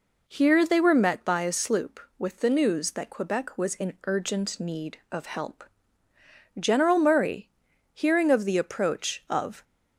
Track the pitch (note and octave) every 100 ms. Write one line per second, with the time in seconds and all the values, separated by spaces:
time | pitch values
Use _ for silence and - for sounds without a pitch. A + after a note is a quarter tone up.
0 | _ _ _ - C#4+ D#4+ E4 E4+ F4 D4
1 | F#3 - - F3 F3 F3 - G#3 D#3+ -
2 | - _ F#3 - A#3+ C#4 C4+ D#3+ D#3 -
3 | - - F3+ A3 C4 - F#3 - F#3 -
4 | - G3 F#3 G3 G3 - F3 D#3+ D#3 -
5 | _ F3 - - D#3 - - _ _ _
6 | _ _ _ - _ - F#3 A#3 E4 F4+
7 | D4+ D#4 F#3 - - _ _ _ _ -
8 | D4+ E4 D#4+ B3+ G3 F3+ E3+ - F3+ -
9 | - - _ D3+ - - _ _ _